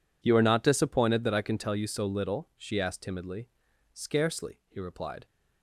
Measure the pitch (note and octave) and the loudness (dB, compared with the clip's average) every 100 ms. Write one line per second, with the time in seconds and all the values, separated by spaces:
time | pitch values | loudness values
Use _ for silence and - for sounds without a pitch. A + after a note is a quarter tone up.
0 | _ _ A#2+ A2+ A2+ A#2 D3 C3+ D3+ - | _ _ 4 6 6 4 4 2 2 2
1 | A2+ A2+ A2+ G#2+ G#2 A2 A2 G#2 G#2 - | 2 2 2 -2 -2 -4 -2 -4 -4 -4
2 | G2+ G2 F#2+ A2 E3+ _ - G2+ F#2 - | -2 -2 -4 -6 -8 _ -6 -2 -2 -4
3 | - F#2 F2+ F#2+ B2+ _ _ _ _ - | -8 -8 -8 -10 -12 _ _ _ _ -16
4 | - D3 D#3+ - - - _ - F2+ - | -4 -2 -2 -4 -12 -14 _ -10 -10 -8
5 | D#2 B1+ - _ _ _ | -10 -10 -16 _ _ _